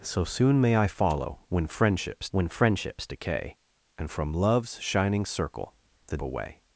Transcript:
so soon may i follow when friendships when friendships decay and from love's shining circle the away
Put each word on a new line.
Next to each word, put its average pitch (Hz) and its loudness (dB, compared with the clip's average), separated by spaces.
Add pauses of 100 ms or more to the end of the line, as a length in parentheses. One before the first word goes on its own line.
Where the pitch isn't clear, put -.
so - -2
soon 135 4
may 117 4
i 107 4
follow 78 0 (100)
when 85 0
friendships - 0
when 92 0
friendships - 0
decay 69 -6 (400)
and 78 -6
from 76 -4
love's 110 0
shining 101 0
circle - -6 (340)
the 78 -4
away 64 -8 (140)